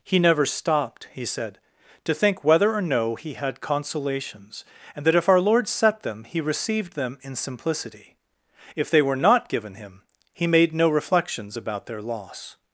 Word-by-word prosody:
He 185 - +2
never 165 -4 +5
stopped, 145 -5 -2
he - - -8
said, - - -5 0.4
to 160 - 0
think 195 +4 +1
whether 165 +9 +5
or 210 - -1
no 115 - 0
he 155 +5 -10
had 135 0 -6
consolations, 140 -8 -5 0.3
and 145 - -10
that 160 +1 +5
if 175 +2 +3
Our 185 -1 +8
Lord 215 +5 +3
set 220 -1 +2
them 110 0 -7
he 165 +8 -4
received 180 +5 -2
them 130 -2 -4
in 135 0 -11
simplicity; 135 +5 -6 0.6
if - - -2
they 155 - +6
were 135 -1 0
not 235 - +4
given 105 -3 -5
him 100 -2 -16 0.3
he 170 - -2
made 165 -1 +5
no 165 0 +4
reflections 150 - -1
about 110 -3 -6
their 110 -3 -8
loss. 110 -4 -9
150 Hz, 180 wpm, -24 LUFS, 120-170 Hz, 0.6 s, Our